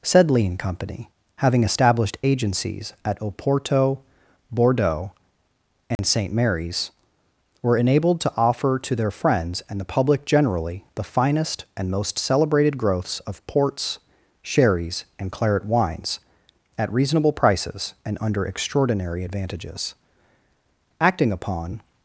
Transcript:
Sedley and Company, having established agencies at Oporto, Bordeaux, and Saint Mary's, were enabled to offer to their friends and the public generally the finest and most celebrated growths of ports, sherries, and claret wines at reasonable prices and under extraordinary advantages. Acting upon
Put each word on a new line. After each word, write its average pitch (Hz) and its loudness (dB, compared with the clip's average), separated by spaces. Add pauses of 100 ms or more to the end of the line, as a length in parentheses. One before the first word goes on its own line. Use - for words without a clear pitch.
Sedley 143 4
and 90 -2
Company, 95 -8 (240)
having 123 2
established 117 2
agencies 104 -2 (120)
at 104 -4
Oporto, 135 0 (520)
Bordeaux, 110 2 (760)
and 104 -2
Saint 98 -2
Mary's, 90 -2 (720)
were 120 4
enabled 151 4
to - 0
offer 123 2
to - -4
their 107 0
friends 90 0
and 101 -6
the 95 -6
public 135 0
generally 95 0 (100)
the 107 -4
finest 143 -2 (120)
and 92 -2
most 98 -4
celebrated 147 2
growths 98 -2
of - -12
ports, - -2 (420)
sherries, 90 0 (140)
and 95 -6
claret 104 0
wines 104 -2 (560)
at 110 -2
reasonable 143 2
prices - -2 (100)
and 104 -6
under 104 -2
extraordinary 95 -2
advantages. 92 -8 (1040)
Acting 160 2
upon 90 -6 (240)